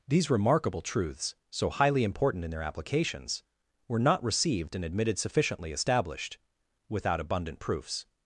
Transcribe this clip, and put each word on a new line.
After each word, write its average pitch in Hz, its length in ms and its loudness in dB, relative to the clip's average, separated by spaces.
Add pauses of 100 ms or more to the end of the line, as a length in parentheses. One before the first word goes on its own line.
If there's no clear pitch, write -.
These 151 220 4
remarkable 110 520 4
truths, - 540 -4 (140)
so - 200 0
highly 139 340 4
important 98 400 0
in 82 80 -4
their 80 100 -4
applications, 80 840 -4 (440)
were 117 120 0
not 139 240 4
received 104 520 0
and 92 100 -2
admitted 101 340 0
sufficiently 101 520 0
established, 82 680 -2 (520)
without 95 300 0
abundant 80 400 -4
proofs. - 460 -4 (200)